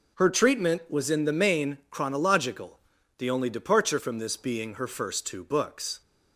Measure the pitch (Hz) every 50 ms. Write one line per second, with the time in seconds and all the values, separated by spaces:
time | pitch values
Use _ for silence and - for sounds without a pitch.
0 | _ _ _ - 185 185 190 - 226 254 277 233 180 170 165 165 - - 151 147
1 | 127 135 156 151 151 151 151 160 202 208 175 156 143 143 143 - _ _ - -
2 | 147 135 135 143 160 190 196 180 123 127 104 - 95 87 - _ _ _ _ _
3 | _ _ _ _ 127 123 127 131 127 120 110 117 - - 202 220 196 - 151 139
4 | - 139 117 113 110 110 - - - 131 120 113 110 110 104 113 127 117 - -
5 | 113 95 - - - - - 95 85 _ 139 151 113 85 - - - - - -
6 | _ _ _ _ _ _ _